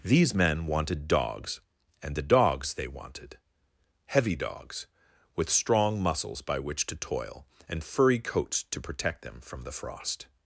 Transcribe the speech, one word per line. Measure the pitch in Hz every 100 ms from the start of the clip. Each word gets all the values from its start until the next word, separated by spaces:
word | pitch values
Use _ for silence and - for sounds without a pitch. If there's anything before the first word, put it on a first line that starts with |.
These | - 147 156
men | 101 85 78
wanted | 80 78 78 82 73
dogs, | 76 58 52 - - _ _ _ _
and | 76
the | 73
dogs | 71 127 104 67 67
they | - 64
wanted | 69 - - - - _ _ _ _ _ _ _
heavy | 139 113
dogs, | 73 60 - - - - _ _ _ _ -
with | -
strong | - - 113 107 107
muscles | 90 78 - -
by | - 69
which | 69 69
to | - -
toil, | - 64 53 60 - _ -
and | 82
furry | - - 131 120
coats | - 92 - -
to | - -
protect | - - 110 -
them | 55 58
from | - 65
the | 62
frost. | - 60 - - - - _